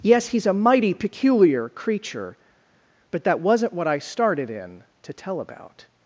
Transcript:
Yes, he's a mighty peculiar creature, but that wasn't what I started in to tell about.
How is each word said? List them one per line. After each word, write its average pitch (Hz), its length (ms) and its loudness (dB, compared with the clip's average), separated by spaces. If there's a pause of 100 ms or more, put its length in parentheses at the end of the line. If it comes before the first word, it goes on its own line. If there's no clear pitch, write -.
Yes, 226 280 4
he's 226 180 -2
a 190 60 2
mighty 220 400 4
peculiar 190 760 2
creature, 123 680 -8 (720)
but 170 120 -6
that 175 180 0
wasn't 214 320 0
what 170 140 -4
I 151 100 0
started 143 540 -2
in 90 320 -12 (200)
to - 100 -16
tell 185 280 -10
about. - 460 -18 (200)